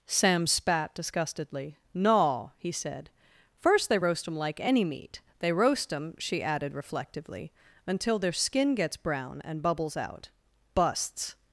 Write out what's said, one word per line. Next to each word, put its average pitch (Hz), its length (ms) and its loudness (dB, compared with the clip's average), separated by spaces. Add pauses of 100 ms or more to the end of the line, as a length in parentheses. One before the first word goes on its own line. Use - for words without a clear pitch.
Sam 175 400 4
spat - 480 0
disgustedly. 151 800 -6 (160)
"Naw," 180 640 4
he 175 140 -6
said. 143 380 -8 (500)
"First 392 300 4
they 208 100 4
roast 175 300 0
'em 165 80 -6
like 151 260 -4
any 240 240 4
meat. - 360 -6 (180)
They 170 140 2
roast 240 400 2
'em," 151 260 -6
she - 240 -4
added 143 300 -2
reflectively, 143 760 -8 (360)
"until 202 320 0
their 180 140 0
skin 277 420 0
gets 170 220 -2
brown 135 460 -6
and 156 200 -8
bubbles 160 340 0
out - 320 -8 (460)
busts." - 600 0 (180)